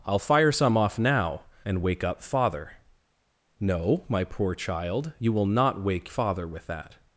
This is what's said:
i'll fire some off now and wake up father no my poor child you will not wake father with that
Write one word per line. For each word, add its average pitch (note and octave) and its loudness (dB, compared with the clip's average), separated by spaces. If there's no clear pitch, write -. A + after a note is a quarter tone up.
i'll G2 0
fire D3+ 4
some B2 4
off G#2 2
now A2+ 0
and F#2+ -2
wake F2+ 0
up F2+ -4
father G#2+ -2
no F#2 0
my F#2+ 0
poor F#2 -2
child F#2 -6
you A2+ 2
will G#2 2
not A2 2
wake F#2+ -2
father F#2 -4
with D#2+ -12
that D#2+ -10